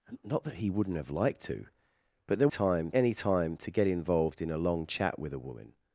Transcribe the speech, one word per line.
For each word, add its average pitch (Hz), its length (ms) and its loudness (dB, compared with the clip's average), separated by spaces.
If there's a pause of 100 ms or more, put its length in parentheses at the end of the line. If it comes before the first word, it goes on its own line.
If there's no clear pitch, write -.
(240)
Not 120 200 -4
that 151 120 -10
he 98 140 -2
wouldn't 95 280 0
have 69 120 -6
liked 85 320 0
to. 50 260 -8 (600)
But 101 120 0
there 139 80 6
time 90 480 2
any 123 180 4
time 87 440 2
to - 140 -8
get 101 160 4
involved 85 540 2
in 82 100 -2
a 80 60 -2
long 85 300 0
chat - 320 -2
with 73 140 -6
a 69 60 -6
woman... 58 340 -14 (220)